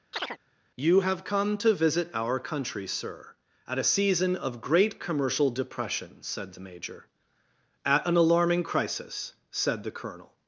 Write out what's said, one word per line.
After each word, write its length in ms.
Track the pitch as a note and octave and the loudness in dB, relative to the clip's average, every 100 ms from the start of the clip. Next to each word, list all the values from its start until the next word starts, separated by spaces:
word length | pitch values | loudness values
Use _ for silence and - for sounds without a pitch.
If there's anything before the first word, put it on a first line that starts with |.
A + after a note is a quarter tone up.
| _ - - - _ _ _ - | _ -8 -8 -10 _ _ _ -2
'You 260 | D3+ F#3 | 4 6
have 220 | F3+ F#3 | 4 -2
come 320 | - G3+ G3+ G#3 | -2 0 2 2
to 140 | A#3 | 2
visit 380 | F3 D#3+ D#3 E3 A2+ | 4 2 2 -2 -2
our 240 | A2+ B2+ | 0 -2
country, 480 | - D3+ A#2+ G#2+ F#2+ | -2 -4 -4 -6 -6
sir, 480 | - G#2+ E2 - _ _ _ - | -6 -8 -10 -18 _ _ _ -6
at 100 | B2+ | -2
a 60 | |
season 520 | C3 - G3+ E3 F3+ F3+ | 0 2 2 2 0 0
of 240 | C3+ A#2+ | -4 -6
great 380 | B2 E3+ G#3+ - | 2 4 4 0
commercial 540 | - D3+ C3+ - C#3 | -4 0 0 2 2
depression,' 720 | A#2+ B2+ - A2 - E2+ F2+ | 2 -6 -4 -6 -6 -8 -12
said 300 | - - F#2+ | -10 -8 -8
the 60 | F2 | -10
major. 460 | F#2+ F2+ F2+ F2+ - _ _ _ _ _ _ _ C#3 | -12 -12 -12 -14 -18 _ _ _ _ _ _ _ 0
'At 220 | D3 F3 | 2 4
an 80 | E3+ | 4
alarming 480 | E3 E3+ F3 F3 | 6 6 4 2
crisis,' 720 | - D3+ A2+ - - - - _ _ | 0 0 0 -4 -8 -10 -12 _ _
said 320 | - D3 A2+ | -4 -2 -2
the 80 | G#2+ | -6
colonel. 420 | - G#2+ F2 F2 _ | -8 -12 -12 -18 _